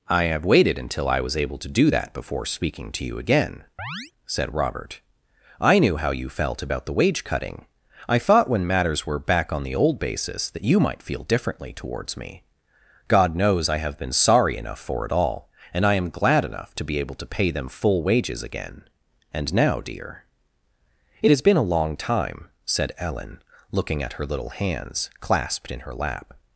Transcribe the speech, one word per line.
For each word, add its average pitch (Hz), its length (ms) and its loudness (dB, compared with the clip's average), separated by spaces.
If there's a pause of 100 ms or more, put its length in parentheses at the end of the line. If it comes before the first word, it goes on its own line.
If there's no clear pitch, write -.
"I 87 180 4
have 80 200 -2
waited 117 320 6
until 67 300 -4
I 65 140 2
was 64 160 -4
able 71 220 -2
to - 100 -8
do 131 220 4
that - 240 0
before 60 320 -6
speaking - 480 -6
to - 120 -6
you 58 140 -6
again," 110 460 0 (600)
said - 280 -4
Robert. - 460 -4 (600)
"I 160 180 4
knew 107 180 4
how 73 160 -2
you 65 180 -4
felt 67 340 -4
about 67 240 -4
the 73 60 -6
wage 143 300 2
cutting. 50 440 -6 (420)
I 120 100 2
thought 202 320 4
when 98 160 2
matters 85 400 0
were 73 140 -2
back 85 320 0
on 76 100 -2
the 65 140 -4
old 131 220 2
basis - 520 -6
that - 140 -10
you 175 160 6
might 95 240 0
feel - 200 -6
differently - 480 -2
towards 60 440 -8
me. - 260 -12 (640)
God 90 300 4
knows 90 320 2
I 78 80 0
have 78 200 -4
been 65 160 -8
sorry 107 440 4
enough 53 240 -8
for 58 260 -4
it 53 60 -4
all, 71 360 0 (240)
and 92 140 2
I 101 80 4
am 90 160 0
glad 110 340 2
enough 53 300 -10
to - 100 -6
be 73 140 -2
able 71 180 -4
to - 100 -10
pay 95 240 0
them 71 180 -4
full 95 340 2
wages 92 400 0
again. 50 440 -12 (460)
And 78 220 -4
now, 101 260 2
dear?" - 440 -14 (1000)
"It 220 80 6
has 143 120 6
been 196 180 6
a 131 40 4
long 80 340 2
time," 73 520 -4 (160)
said - 320 -2
Ellen, 78 460 -8 (280)
looking 82 320 -2
at 60 120 -6
her 76 120 -6
little 67 240 -4
hands, - 600 -4 (100)
clasped - 500 -2
in 62 100 -8
her 64 140 -12
lap. 64 440 -6 (180)